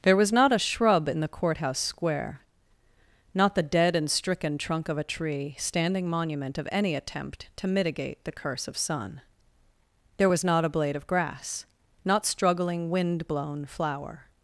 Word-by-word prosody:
There 190 -1 +8
was 210 +1 +5
not 255 +3 +7
a 235 - +6
shrub 200 -5 +4
in 140 +3 -1
the 155 - -1
courthouse 155 -5 -2
square, 170 -6 -2 0.9
not 195 +1 +5
the 185 - +2
dead 170 +3 +3
and 155 -3 +1
stricken 170 -2 0
trunk 160 +2 -3
of 155 - -2
a 150 - -1
tree 145 -3 -5
standing 175 +1 0
monument 150 -5 -3
of 155 - -5
any 195 -5 +1
attempt - - -9
to - - -5
mitigate 190 -5 -2
the - - -7
curse - - -6
of - - -10
sun. - - -3 1.0
There 195 -1 +6
was 180 -1 +3
not 165 -2 +4
a 165 - +2
blade 145 -2 -1
of 145 - -8
grass, 180 -1 -2 0.4
not 205 +2 +3
struggling, 175 -2 +1
wind 175 -2 -1
blown 145 -1 -4
flower. 145 -1 -6
170 Hz, 170 wpm, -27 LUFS, 150-185 Hz, 1.0 s, There